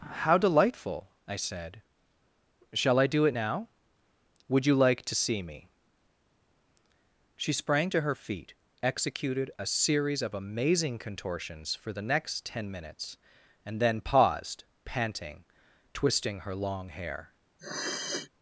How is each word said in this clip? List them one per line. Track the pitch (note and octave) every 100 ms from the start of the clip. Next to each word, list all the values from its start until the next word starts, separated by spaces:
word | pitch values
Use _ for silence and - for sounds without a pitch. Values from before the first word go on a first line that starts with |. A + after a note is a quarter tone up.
| - -
"How | D#3 F3+
delightful," | G3 D3+ G#3+ - - D#2 F#2+ _ -
I |
said. | G2+ - F#2 E2 A2 _ _ _ _ _ _ _ _ _
"Shall | - C#3 B2+
I |
do | C3+ D3+
it | D3+
now? | A#2+ A2 D3 A#3 _ _ _ _ _ _ _ -
Would | C3+
you | C#3
like | C3+ C3 B2+
to | -
see | - - G#2+
me?" | E2+ D2+ - _ _ _ _ _ _ _ _ _ _ _ _ _ _ _ _
She | - -
sprang | C#3+ - D3 F3+
to | E3
her | D3
feet, | C3+ - F#2 - - _ _
executed | B2+ - - - C#3 C3 C3 -
a | G2
series | - - D3 C#3+ C#3+
of | A#2
amazing | G2 G2 G#2+ C#3 F3 D#3 A#2
contortions | A2 G2 F#2+ E2+ - D#2+ D#2
for | - -
the | G2+
next | G#2+ D3 - -
ten | - A#2 G#2
minutes, | F#2 D#2 - - - _ _ _ _
and | G#2 G#2+
then | A#2 A2
paused, | - C3+ G#2 D2+ - - _ _
panting, | - B2+ A2+ G#2 D2+ D2+ - _ _ _ _
twisting | - C#3 - A2+ G2+
her | G2+
long | F#2+ G2 F#2+ F#2
hair. | F#2+ E2+ C#2+ - _ _ _ - - - - - - - _